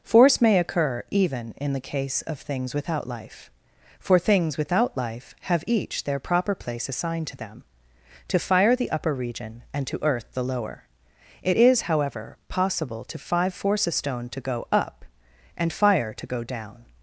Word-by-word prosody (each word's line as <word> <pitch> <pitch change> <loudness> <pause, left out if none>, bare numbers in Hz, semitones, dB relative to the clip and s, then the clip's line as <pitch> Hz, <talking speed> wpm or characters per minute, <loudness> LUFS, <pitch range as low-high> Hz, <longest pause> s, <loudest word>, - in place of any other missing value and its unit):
Force 250 +4 +8
may 220 -4 +7
occur 160 -8 0
even 135 - 0
in 140 0 -2
the 135 - -3
case 135 0 -2
of 155 -4 -6
things 130 -3 -5
without 145 -1 -3
life. 120 -3 -10 0.5
For 185 -1 +5
things 175 -6 +2
without 175 - +1
life 120 -1 -6
have 170 -3 0
each 230 -3 -1
their 140 -1 -1
proper 180 +6 0
place 120 -4 -5
assigned 165 +3 -3
to - - -8
them, - - -11 0.7
to 180 - +3
fire 195 +8 +5
the 250 - -3
upper 155 0 0
region 120 -2 -7
and 140 -2 -2
to - - -4
earth 135 -7 0
the 125 - -2
lower. 125 -3 -5 0.6
It 185 +2 +1
is, 245 +1 +7
however, 140 -9 -2
possible 160 -11 -2
to - - -9
five 180 +1 0
force 200 -1 +1
a - - 0
stone 125 -6 -2
to 135 - -7
go 125 -2 -4
up - - 0 0.5
and 170 -1 -1
fire 190 - +3
to - - -10
go 125 -1 -4
down. 115 -1 -9
145 Hz, 175 wpm, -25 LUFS, 125-180 Hz, 0.7 s, Force